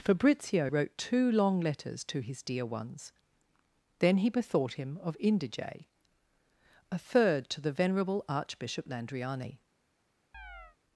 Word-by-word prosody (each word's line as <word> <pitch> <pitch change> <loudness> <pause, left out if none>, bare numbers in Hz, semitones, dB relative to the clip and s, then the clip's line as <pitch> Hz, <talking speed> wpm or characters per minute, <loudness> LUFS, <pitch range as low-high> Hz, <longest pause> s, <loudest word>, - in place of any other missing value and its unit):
Fabrizio 200 - +4
wrote 145 +2 -1
two 245 0 +3
long 195 -3 +4
letters 155 -5 -3
to 140 - -4
his 130 +2 -9
dear 125 -2 -4
ones. 115 0 -9 0.9
Then 180 +3 +6
he 230 +5 +4
bethought 225 - 0
him 140 +3 -8
of 165 -5 -6
indige 210 -1 -1 1.0
a 180 - -3
third 185 - +3
to 150 - -5
the 155 -1 -1
venerable 190 +4 +1
Archbishop 140 -4 -5
Landriani. 125 +1 -7
155 Hz, 120 wpm, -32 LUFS, 130-195 Hz, 1.0 s, Then